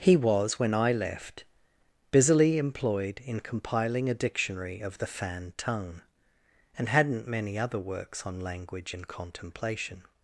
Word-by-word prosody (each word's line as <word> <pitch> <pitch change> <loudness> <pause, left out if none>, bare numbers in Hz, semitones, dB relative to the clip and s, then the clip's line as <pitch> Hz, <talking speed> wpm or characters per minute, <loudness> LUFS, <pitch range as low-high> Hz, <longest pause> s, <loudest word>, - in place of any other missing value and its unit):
He 185 -2 +9
was, 110 -6 +3
when 115 -4 +1
I 115 +3 +4
left, 115 -3 -4 0.7
busily 155 +3 +8
employed 105 -9 -2
in 120 -4 -5
compiling 115 +2 -1
a 120 - 0
dictionary 95 -5 -2
of 100 -2 -9
the - - -2
Fan 90 -2 -7
tongue, 95 -8 -5 0.7
and 120 - -2
hadn't 135 -3 +4
many 110 -3 -4
other 115 -1 -2
works 95 0 -7
on 95 -1 -8
language 90 0 -8
in 90 0 -10
contemplation. 90 +3 -7
110 Hz, 140 wpm, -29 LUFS, 95-120 Hz, 0.7 s, He